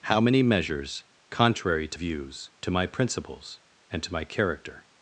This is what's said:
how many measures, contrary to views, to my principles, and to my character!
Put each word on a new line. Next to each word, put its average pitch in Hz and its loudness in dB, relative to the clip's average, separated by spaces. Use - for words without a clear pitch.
how 110 4
many 123 6
measures, 85 0
contrary 92 2
to - -12
views, 76 -8
to 90 -4
my 90 2
principles, - -6
and 87 -6
to 92 -10
my 80 -4
character! - -4